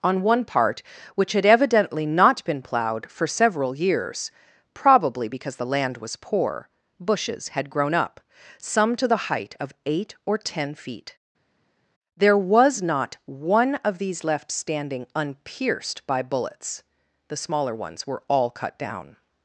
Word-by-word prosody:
On 185 +1 +2
one 230 +3 +4
part, - - +1 0.3
which 195 -1 +1
had 200 -1 +2
evidently 215 - +6
not 185 - +6
been 155 -5 -3
ploughed 115 -3 -3
for 165 - -2
several 150 - +2
years, 195 - -1 0.4
probably 140 - +5
because 130 +3 -9
the 120 - -4
land 130 -1 -1
was 110 -1 -8
poor, - - -3 0.3
bushes 195 +1 -2
had 135 0 -4
grown 145 +2 0
up, 170 - 0 0.4
some 220 +2 +1
to 255 +1 0
the 230 -2 +1
height 100 - -4
of 140 -1 -8
eight 160 +9 -3
or 205 +2 +1
ten 150 -9 -5
feet. - - -13 1.0
There 205 0 +6
was 220 +4 +5
not 160 -6 -2
one 215 - +1
of 210 -7 -2
these 185 -3 -5
left 150 -2 -2
standing 145 -5 -4
unpierced 155 - -4
by 130 -3 0
bullets. 125 - -5 0.5
The 150 - -8
smaller 145 -5 -2
ones 110 - -9
were 135 - -7
all 130 -4 +2
cut - - -9
down." - - -9
160 Hz, 150 wpm, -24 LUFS, 140-215 Hz, 1.0 s, evidently